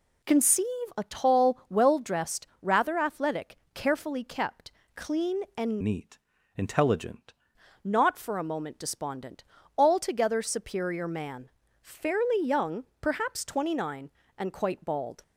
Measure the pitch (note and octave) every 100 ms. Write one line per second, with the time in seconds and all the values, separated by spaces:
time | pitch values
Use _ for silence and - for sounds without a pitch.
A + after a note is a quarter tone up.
0 | _ _ - D4 - - A4 B4 A#4+ -
1 | G3+ - C4 B3+ B3+ B3 _ F#3+ B3+ D4+
2 | A#3+ E3+ E3 - - _ F#3 F#3+ B3 E4+
3 | D4+ - C#4 F3+ - - _ - C#4 D4+
4 | D#4 C4+ A#3+ - G#3+ _ - _ _ -
5 | - D4+ F4 F#4+ G4+ - A3+ G#3+ G3+ G3+
6 | - - _ _ _ - F#2+ - D3 F#2
7 | - - - _ _ _ _ _ G3 G#3+
8 | F4 F4 - G3 D#3+ D#3 D3+ - D3+ -
9 | D3 C3+ B2+ - _ _ _ - D4 F4+
10 | - A#3 A3 A3+ - A3+ - F#3+ F3+ F3
11 | E3+ E3 D3 B2+ C3 _ _ _ - -
12 | D#4 G4 A#4+ A4 C#4 C#4 E3+ F3+ - _
13 | D4+ - A#4+ - - C4+ D#4 D4+ D#3+ C#3
14 | C#3 _ _ - F#3+ - G3+ - - D3
15 | A#2+ - _